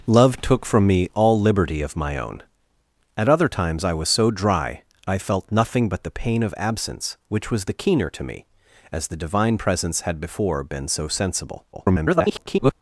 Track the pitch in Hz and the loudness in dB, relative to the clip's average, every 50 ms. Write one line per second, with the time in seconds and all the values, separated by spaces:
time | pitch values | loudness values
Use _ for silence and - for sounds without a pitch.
0 | - - 110 117 127 135 123 - - - 131 113 - - - 110 98 98 95 90 | 2 4 6 6 6 6 4 0 0 0 0 0 0 2 2 4 6 6 4 4
1 | 92 - _ 104 110 113 113 107 101 107 104 98 87 73 80 76 73 71 - 85 | 2 0 _ 2 4 4 4 4 4 4 4 4 2 0 -2 -4 -4 -4 -4 -4
2 | 73 71 71 65 60 55 50 - - _ _ _ _ _ _ _ _ _ _ _ | -4 -4 -4 -6 -8 -10 -12 -14 -18 _ _ _ _ _ _ _ _ _ _ _
3 | _ _ _ - 110 127 151 160 175 131 - - 90 82 80 80 95 90 85 80 | _ _ _ 0 4 4 4 4 4 0 0 -2 -2 -2 -2 0 0 -2 -2 -2
4 | 80 - - - 110 117 110 87 95 104 95 82 69 58 - - _ _ _ _ | -2 -2 2 2 2 2 2 2 0 2 2 2 -2 -4 -8 -12 _ _ _ _
5 | _ - 95 98 - - 101 95 - - 107 110 113 - - 127 117 98 92 - | _ -4 -4 -4 -2 -2 -4 -4 -2 0 0 0 0 2 0 0 0 0 -2 -4
6 | - 80 - - - 120 113 113 117 101 - - 101 110 113 104 - - 58 - | -6 -8 -8 -6 -4 -2 0 0 -2 -2 -4 -4 -4 -4 -4 -4 -6 -8 -8 -10
7 | - - - _ _ _ 107 107 - - 120 107 95 - - - - 202 185 135 | -10 -10 -12 _ _ _ -4 -4 -2 -2 -4 -4 -2 -6 -8 -2 0 2 2 2
8 | 90 - - - 69 64 50 - _ _ _ _ _ _ _ _ _ _ - 78 | 0 -2 -4 -8 -10 -10 -10 -14 _ _ _ _ _ _ _ _ _ _ -6 -6
9 | - - 87 78 85 78 101 101 107 117 113 101 - 107 92 - - 87 78 - | -6 -6 -8 -8 -6 -2 0 2 2 2 0 0 0 0 0 0 -2 -4 -4 -4
10 | - 90 85 76 80 82 - - 107 92 78 71 69 73 73 69 69 - - - | -4 -6 -6 -6 -8 -10 -4 -2 -2 -2 -2 -2 -4 -6 -8 -8 -6 -6 -4 -6
11 | 78 76 - - 104 90 - - 73 65 - - _ _ - - _ 98 92 82 | -4 -6 -4 -2 -2 -2 -2 -6 -8 -8 -14 -16 _ _ -18 -2 _ 2 2 4
12 | 78 - 180 - - - - - _ - - 190 - 165 - _ | 2 2 2 2 2 0 -4 -6 _ -4 -2 2 2 2 0 _